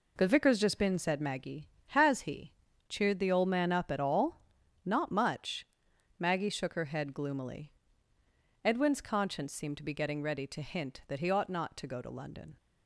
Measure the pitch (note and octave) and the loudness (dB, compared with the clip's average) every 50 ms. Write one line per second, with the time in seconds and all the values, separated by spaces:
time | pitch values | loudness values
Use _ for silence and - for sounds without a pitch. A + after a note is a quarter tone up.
0 | _ _ _ - F#3 F#3 A3+ D#4 - C#4 B3 F#3+ G#3 G3+ - - G#3 G3 F#3 F3 | _ _ _ 2 4 6 6 6 6 6 4 6 2 0 2 2 0 0 0 0
1 | - E3+ D3+ C#3 D3+ C#3+ C3 C3 - C3+ C3+ D3+ D#3 - _ - _ - - C#4 | 0 -2 -2 -2 -2 -4 -4 -6 -8 -10 -12 -12 -14 -16 _ -20 _ 0 4 6
2 | D4+ D4+ B3+ - - D#3+ C#3 - - - _ _ _ _ _ _ _ _ - - | 6 6 6 2 -2 -8 -8 -8 -12 -16 _ _ _ _ _ _ _ _ -2 0
3 | G#3 G3+ G3+ F3+ G3 F#3 F#3 F3+ F#3 F#3 F#3+ F3+ F3 F3 F3+ F3+ E3+ - C#3+ C#3 | 2 2 2 2 2 2 4 4 4 4 2 2 2 2 2 0 0 -2 -2 0
4 | C#3+ C#3 D3 F#3 B3 E4+ - - _ _ _ _ _ _ _ _ _ F3+ G#3 C#4 | 0 2 2 2 2 0 -2 -8 _ _ _ _ _ _ _ _ _ 0 0 0
5 | F4+ - F3+ G3 A#3+ G3 C3+ - - - - - - _ _ _ _ _ _ _ | 0 0 0 0 2 0 -2 -4 -8 -10 -10 -10 -12 _ _ _ _ _ _ _
6 | _ _ _ _ F3 F3 F#3 F#3 G3+ G#3 - - F#3+ E3+ - E3+ E3 C3+ D#3+ D#3 | _ _ _ _ 0 0 0 0 0 -2 -2 -2 -4 -4 -2 -4 -4 -2 -2 -4
7 | D3 C#3+ C3 - C#3+ C#3+ C#3 C3+ C3 B2 - - D3+ - _ _ _ _ _ _ | -4 -4 -4 -4 -4 -2 -2 -4 -6 -6 -10 -12 -14 -16 _ _ _ _ _ _
8 | _ _ _ _ _ _ _ _ _ _ _ _ - G#3+ A3+ A#3+ C#4+ D4 C#4 - | _ _ _ _ _ _ _ _ _ _ _ _ 0 2 4 4 4 4 2 0
9 | - - - G3+ G3+ F#3 - - C#3+ C#3 - - - D3 D3 - D3+ D3 D3 - | -2 -2 0 0 0 0 -2 -6 -6 -6 -6 -6 -6 -6 -6 -6 -6 -6 -4 -2
10 | D3+ C#3+ D3 D3 C#3+ D3+ D3+ C#3 C3+ C#3 - D#3 C#3+ - - F3+ C#3+ B2+ - - | -2 -2 -2 -2 -2 -4 -4 -4 -6 -8 -8 -10 -10 -6 -6 -6 -6 -6 -8 -14
11 | - - C#3 B2+ D#3+ F3+ F#3+ G3+ - - F#3 E3+ D#3 - - - - C3 B2+ B2+ | -10 -8 -6 -4 0 0 2 0 0 -2 -4 -4 -4 -6 -8 -12 -10 -8 -8 -8
12 | - A2+ A#2+ B2 C#3 D3 - - - D#3 - _ _ _ _ _ _ | -8 -10 -10 -10 -12 -12 -12 -14 -16 -16 -20 _ _ _ _ _ _